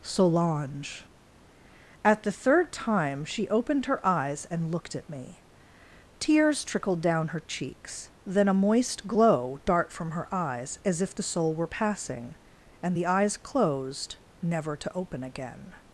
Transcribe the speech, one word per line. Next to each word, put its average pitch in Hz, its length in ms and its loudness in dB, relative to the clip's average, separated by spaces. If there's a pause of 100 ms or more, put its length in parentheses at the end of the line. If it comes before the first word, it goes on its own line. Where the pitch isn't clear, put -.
Solange!" 160 1040 0 (960)
At 214 200 4
the 208 80 0
third 311 400 2
time 151 540 -2
she - 240 -4
opened 247 360 0
her 269 200 -2
eyes 147 400 0
and 165 260 -4
looked - 240 -6
at - 140 -10
me. 147 340 -14 (760)
Tears 302 440 4
trickled 185 380 -2
down 160 280 2
her 160 100 -4
cheeks; - 720 -10 (160)
then 202 220 4
a 196 60 4
moist 208 540 2
glow 147 580 4
dart 175 260 2
from 160 200 -8
her 160 220 -6
eyes, 139 520 -4
as 175 160 0
if 190 120 -2
the 208 100 -6
soul 160 300 0
were 165 140 -2
passing, 156 680 -6 (460)
and 175 140 0
the 170 120 0
eyes 196 320 2
closed, 139 800 -2 (260)
never 156 340 -2
to - 180 -10
open 180 300 -8
again. 131 500 -12 (200)